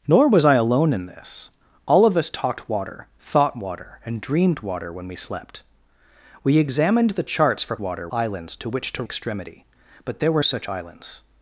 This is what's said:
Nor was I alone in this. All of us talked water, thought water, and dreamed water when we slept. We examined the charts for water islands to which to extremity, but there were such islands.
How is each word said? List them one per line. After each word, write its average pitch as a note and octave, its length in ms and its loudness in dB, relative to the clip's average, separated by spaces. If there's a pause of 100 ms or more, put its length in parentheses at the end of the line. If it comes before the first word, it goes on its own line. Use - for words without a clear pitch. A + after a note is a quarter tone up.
Nor A3+ 200 6
was F#3+ 180 6
I C#3+ 100 8
alone B2+ 380 4
in F#2 120 -4
this. - 440 -18 (380)
All F3+ 180 6
of F#3+ 120 4
us E3 120 0
talked - 400 -6
water, G2 380 -6 (120)
thought C#3+ 360 2
water, F#2+ 500 -10
and A#2 160 -6
dreamed E3+ 400 2
water F2+ 300 -6
when F2+ 160 -10
we F#2 80 -10
slept. - 480 -12 (800)
We C#3 140 4
examined D#3+ 540 2
the F#3+ 120 -4
charts C3+ 400 0
for A2+ 140 -6
water F2 340 -6
islands G#2 460 -4
to - 120 -8
which B2+ 240 -6
to C3 100 -8
extremity, - 640 -8 (380)
but A#2+ 160 -8
there D#3+ 120 2
were D3+ 120 2
such - 280 -2
islands. E2+ 560 -12 (180)